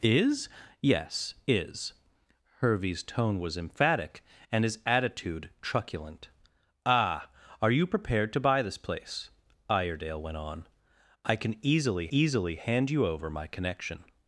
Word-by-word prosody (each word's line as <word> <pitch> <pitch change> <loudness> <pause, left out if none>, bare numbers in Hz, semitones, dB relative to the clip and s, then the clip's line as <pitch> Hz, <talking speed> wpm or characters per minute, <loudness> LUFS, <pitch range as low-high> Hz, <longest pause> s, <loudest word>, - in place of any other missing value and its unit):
"Is?" 240 - +5 0.3
"Yes, - - +1
is." - - 0 0.6
Hervey's 95 - +1
tone 110 +1 0
was 85 -2 -4
emphatic, 85 -2 +1 0.3
and 110 0 +3
his 110 -1 0
attitude 115 - 0
truculent. 75 0 -5 0.6
"Ah! - - +4 0.3
are 110 - +5
you 140 +10 +5
prepared 115 - 0
to - - +2
buy 135 -1 +5
this 95 - -6
place?" - - -6 0.4
Iredale 80 -4 -1
went 80 -1 -7
on. 75 +1 -9 0.6
"I 110 - +3
can 110 -1 -4
easily 130 - +2
easily 125 - +2
hand 120 +10 +1
you 150 -2 +3
over 80 0 -3
my 75 0 -7
connection." 90 +1 -6
110 Hz, 130 wpm, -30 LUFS, 85-125 Hz, 0.6 s, Is